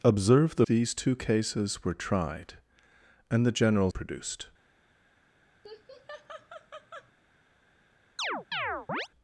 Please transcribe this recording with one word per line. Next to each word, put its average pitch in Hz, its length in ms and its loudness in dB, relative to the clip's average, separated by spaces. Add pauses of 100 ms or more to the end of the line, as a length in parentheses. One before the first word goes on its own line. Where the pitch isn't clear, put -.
Observe 120 520 6
the 123 100 6
these 117 300 2
two - 220 0
cases 110 640 -2
were 87 100 -2
tried, 82 600 -4 (760)
and 117 160 2
the 123 60 4
general 107 400 4
produced. - 600 -8 (4000)